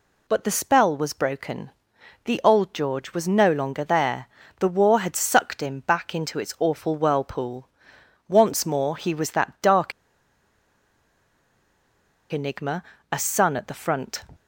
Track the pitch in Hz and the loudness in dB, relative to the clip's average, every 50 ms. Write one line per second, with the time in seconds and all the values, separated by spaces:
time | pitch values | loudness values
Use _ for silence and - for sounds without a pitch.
0 | _ _ _ _ _ _ 220 214 - 214 - - - _ 277 262 233 156 151 139 | _ _ _ _ _ _ -2 -2 0 -2 -4 -4 0 _ 4 4 4 4 0 -2
1 | 151 143 - _ 151 135 139 - - - 127 - - 139 _ _ _ _ _ _ | -6 -6 -4 _ -4 -4 -4 -6 -10 -10 -10 -10 -12 -16 _ _ _ _ _ _
2 | - - - _ _ - 240 - - 220 220 208 190 - - - 147 139 131 135 | -20 -20 -20 _ _ -6 -4 2 4 6 6 6 2 -2 -4 -4 -4 -4 -4 -6
3 | - - - 175 165 180 196 214 208 185 156 143 135 135 139 - 147 - 170 165 | -8 -6 -8 -4 -2 0 4 4 4 4 4 0 -2 -4 -6 -8 -2 0 0 2
4 | 147 127 123 127 131 _ _ _ - - _ _ - 185 175 196 202 208 226 226 | 2 0 -4 -6 -12 _ _ _ -20 -20 _ _ -2 0 2 4 6 6 6 4
5 | 190 175 - - - - - 208 - - - - 147 139 135 135 - - 170 170 | 2 -4 -4 -4 -4 2 2 2 2 0 -10 -8 -8 -8 -8 -8 -2 0 -2 0
6 | - - - 165 160 - - 151 104 - - _ 156 165 - - - 165 160 147 | -2 -8 -8 -6 -6 -6 -6 -8 -8 -8 -6 _ -2 -2 -2 -2 -4 -4 -2 0
7 | 156 151 143 139 135 - - - 127 123 123 127 127 _ _ _ _ - - - | 0 2 2 0 -2 -4 -6 -8 -8 -8 -10 -14 -16 _ _ _ _ -20 -20 -20
8 | _ _ _ _ _ - 170 214 226 202 156 - - 160 151 143 135 147 139 - | _ _ _ _ _ 2 4 4 4 4 0 -4 -4 -2 -2 -2 -2 -2 -4 -4
9 | - 180 160 151 156 - - 160 - - - _ - 196 196 185 160 - - _ | -6 -6 -4 -4 -6 -2 -2 -2 -2 -2 -6 _ 2 4 4 4 2 -2 -12 _
10 | _ _ _ _ _ _ _ _ _ _ _ _ _ _ _ _ _ _ _ _ | _ _ _ _ _ _ _ _ _ _ _ _ _ _ _ _ _ _ _ _
11 | _ _ _ _ _ _ _ _ _ _ _ _ _ _ _ _ _ _ _ _ | _ _ _ _ _ _ _ _ _ _ _ _ _ _ _ _ _ _ _ _
12 | _ _ _ _ _ _ - 147 139 139 135 - 147 139 151 180 - - - _ | _ _ _ _ _ _ -6 -6 -4 -6 -8 -6 -6 -6 -6 -6 -8 -14 -20 _
13 | _ _ - 139 - - - - 196 170 143 123 - - 131 - - 175 151 135 | _ _ -6 -6 -4 -2 2 2 2 2 2 -2 -6 -10 -16 -8 -4 -4 -4 -4
14 | - - - - - - - _ _ | -4 -10 -12 -16 -16 -18 -20 _ _